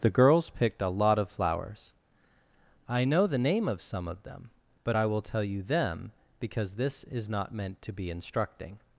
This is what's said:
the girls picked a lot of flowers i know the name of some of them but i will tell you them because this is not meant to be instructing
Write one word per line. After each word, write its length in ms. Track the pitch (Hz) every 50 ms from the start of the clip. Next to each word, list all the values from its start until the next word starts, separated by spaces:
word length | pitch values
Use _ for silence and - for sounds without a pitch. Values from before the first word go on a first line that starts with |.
the 80 | - 110
girls 400 | 92 - 127 135 156 170 160 -
picked 320 | - - 120 110 - -
a 80 | 98 92
lot 300 | 92 101 104 107 107 107
of 100 | 101 -
flowers 640 | - - 95 85 82 85 87 - 104 - - - _ _ _ _ _ _ _ _ _ _ _ _ _ _ _ _ _ _ _ -
i 160 | 120 123 127
know 220 | 135 147 175 202
the 100 | 190 151
name 300 | 123 120 143 185 226 226
of 140 | 147 104 90
some 260 | - - - 95 87
of 160 | 85 87 92 -
them 260 | - 90 92 - 117 _ _ _ _ _ _ _
but 140 | 120 113
i 100 | 110 110
will 160 | 110 107 107
tell 220 | 104 - - 110 104
you 180 | 101 98 98
them 500 | 95 101 143 170 147 92 82 87 90 104 _ _ _ _ _ _
because 340 | 123 110 - 117 104 95 95
this 300 | 107 127 139 135 - -
is 240 | - - 120 107
not 260 | 107 107 101 98 - -
meant 280 | 107 101 95 95 _
to 100 | - -
be 180 | 98 98 95 87
instructing 680 | 85 87 - - - 120 104 - - - - 85 98 - _ _ _